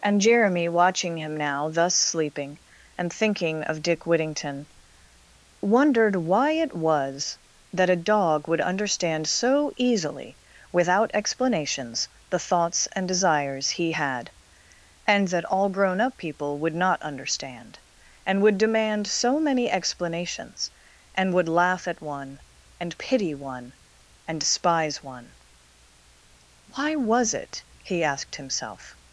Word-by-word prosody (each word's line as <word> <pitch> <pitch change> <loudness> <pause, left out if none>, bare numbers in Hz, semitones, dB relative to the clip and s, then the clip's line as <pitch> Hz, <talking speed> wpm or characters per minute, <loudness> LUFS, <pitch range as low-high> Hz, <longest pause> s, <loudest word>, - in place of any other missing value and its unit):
And 205 0 +3
Jeremy, 205 -6 +5
watching 175 0 +2
him 155 -1 -7
now, 145 0 -2
thus 170 +3 +2
sleeping, 150 -4 +1 0.4
and 175 -1 -4
thinking 180 -8 0
of 155 -1 -4
Dick 170 -1 -1
Whittington, 155 -3 -1 1.0
wondered 230 -2 +4
why 195 - +2
it 320 -2 -1
was 145 -4 -1 0.3
that 185 0 +3
a 170 -2 0
dog 170 -8 +2
would 165 +1 +1
understand 180 -5 -1
so 275 - +2
easily, 230 - -2 0.3
without 180 +5 +3
explanations, 150 - -1 0.2
the 180 - +1
thoughts 170 0 +1
and 190 -1 -3
desires 150 -7 +1
he 170 -1 -1
had, 140 -6 -3 0.7
and 200 -2 +4
that 175 -2 -1
all 190 +1 +1
grown 195 -1 0
up 255 +3 +1
people 145 -3 -6
would 165 +1 -2
not 185 +2 +1
understand, 130 -4 -6 0.5
and 190 +1 +1
would 210 -1 +5
demand 220 -1 +1
so 245 +7 +2
many 275 -6 +1
explanations, 175 -1 -3 0.4
and 190 -1 0
would 180 -2 +2
laugh 175 +2 +2
at 170 - -6
one, 140 -2 -10 0.4
and 170 -2 -7
pity 200 - -1
one, 130 -2 -11 0.5
and 160 -1 -5
despise 160 -1 +1
one. 125 - -15 1.4
Why 295 +4 -1
was 240 -3 +2
it? - - -8 0.2
he 180 -3 -3
asked 140 -4 -2
himself. 135 -3 -7
175 Hz, 130 wpm, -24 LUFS, 155-205 Hz, 1.4 s, Jeremy